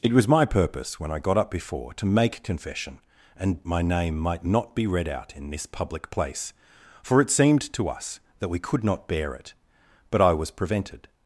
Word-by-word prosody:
It 120 0 +3
was 130 0 +7
my 155 +2 +7
purpose 95 - -1
when 75 - -6
I 80 - -3
got 95 +5 +1
up 105 - +2
before 70 -9 -7
to 100 - -3
make 115 +4 +3
confession - - -7 0.4
and 95 -2 -2
my 85 0 0
name 85 -2 0
might 85 +1 -3
not 115 +5 +1
be 115 -2 0
read 90 -4 -1
out - - -9
in 70 +1 -11
this 75 +1 -6
public - - -8
place, - - -4 0.5
for 130 +1 +5
it 145 - +3
seemed 145 0 +6
to - - -1
us - - -8 0.2
that - - -3
we 85 - -3
could 140 +8 -2
not 100 -4 -1
bear 80 -6 -2
it; - - -16 0.6
but - - +4
I 90 - +8
was 80 0 -2
prevented. 100 -2 -4
95 Hz, 210 wpm, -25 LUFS, 85-115 Hz, 0.6 s, I